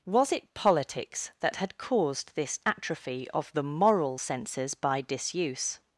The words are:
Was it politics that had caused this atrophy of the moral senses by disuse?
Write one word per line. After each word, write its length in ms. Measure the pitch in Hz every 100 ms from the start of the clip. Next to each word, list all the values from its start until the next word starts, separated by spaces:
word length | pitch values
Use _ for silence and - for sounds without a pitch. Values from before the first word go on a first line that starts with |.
Was 260 | - 220 277
it 220 | 339 _
politics 760 | - 208 165 135 127 - - - _
that 160 | 165 -
had 200 | 190 -
caused 580 | - 240 151 139 -
this 240 | - 143 -
atrophy 640 | - - - 165 - 127 -
of 200 | 156 147
the 80 | 151
moral 560 | 143 151 208 208 143
senses 580 | 131 - 131 110 - 135
by 280 | - 143 135
disuse? 800 | 131 135 - 175 160 131 - - _